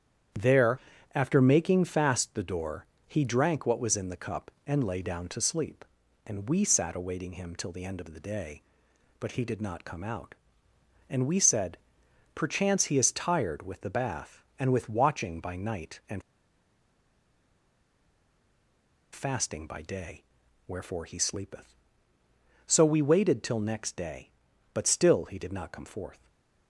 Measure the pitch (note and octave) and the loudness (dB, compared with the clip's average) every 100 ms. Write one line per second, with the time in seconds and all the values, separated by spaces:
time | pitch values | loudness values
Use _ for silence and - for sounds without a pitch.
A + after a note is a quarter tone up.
0 | _ _ _ G2+ A#2+ C3+ A#2 B2+ - - | _ _ _ 0 4 6 6 2 -8 -20
1 | _ D3 C3 C#3+ C3 D3 E3 F#3 E3+ D#3+ | _ -2 4 6 8 6 6 2 2 2
2 | D3 A#2+ - - F2+ F2+ D#2 D2+ - _ | 2 2 -2 -6 -4 -4 -4 -8 -14 _
3 | _ D#3 B2 A#2+ D#3+ D3+ - A#2 A#2 G#2 | _ -2 2 2 2 2 0 0 0 -2
4 | F#2 F2+ - D2+ - _ - C#3+ A2 F2+ | -2 -8 -6 -6 -8 _ -2 0 0 -2
5 | F#2+ F2 F2 - - E3 B2+ - - _ | -4 -6 -6 -4 -2 -2 -6 -8 -20 _
6 | _ _ - G2+ G2+ F3+ G#3 - F2 F2+ | _ _ -10 -8 -2 0 2 2 0 -4
7 | F2+ F#2 F2+ F2+ F2+ E2+ G2 F2+ F#2 F#2 | -4 -6 -6 -8 -10 -8 -8 -8 -8 -8
8 | E2 D#2 G2+ G#2+ D#2 D2 _ _ _ _ | -10 -12 -8 -6 -6 -12 _ _ _ _
9 | _ _ A2 - A#2 G#2 G#2 E2+ - E2+ | _ _ -6 -4 -4 -4 -6 -8 -10 -10
10 | G2+ A2 - - _ _ _ _ _ _ | -6 -8 -10 -20 _ _ _ _ _ _
11 | _ C3 B2+ F#3+ - A2+ F2+ - _ _ | _ -2 0 4 4 2 -2 -8 _ _
12 | _ _ _ - D#3 - G3 G3 - C#3 | _ _ _ -4 -4 0 2 2 2 4
13 | B2 - - F3 G2 D2 F2+ F#2+ G2+ A#2+ | 2 0 0 0 0 -4 -10 -8 -4 -2
14 | B2 D3 - - _ - C3 B2+ - G#2+ | -2 -6 -10 -20 _ -4 2 2 0 2
15 | C#3+ - G2 E2 F2 F2+ G#2 G#2 D#2 - | 2 2 -6 -6 -8 -6 -6 -6 -8 -16
16 | _ G2 - _ _ _ _ _ _ _ | _ -10 -10 _ _ _ _ _ _ _
17 | _ _ _ _ _ _ _ _ _ _ | _ _ _ _ _ _ _ _ _ _
18 | _ _ _ _ _ _ _ _ _ _ | _ _ _ _ _ _ _ _ _ _
19 | _ - C#3 C3 - D#2 D2+ D2 D#2+ F#2+ | _ -8 -4 -2 -4 -6 -10 -12 -8 -8
20 | E2+ - _ _ _ _ - F2+ - F2+ | -8 -14 _ _ _ _ -10 -10 -6 -8
21 | D#2+ F2+ - G2+ G2 - - _ _ _ | -6 -4 -4 -4 -10 -14 -18 _ _ _
22 | _ _ _ _ _ _ - - D#3 D#3 | _ _ _ _ _ _ 0 6 6 6
23 | C#3+ F3 F#3 A#2+ - A#2 G#2 A2 - - | 6 4 6 2 0 -4 -2 -6 -8 -8
24 | E2 C2+ - _ _ _ _ - - - | -8 -8 -16 _ _ _ _ -4 -2 4
25 | E3+ A2+ D#2+ G2 F2 F#2+ E2+ - - A2 | 6 6 2 -10 -8 -8 -8 -12 -12 -10
26 | F2 - _ _ _ _ | -12 -14 _ _ _ _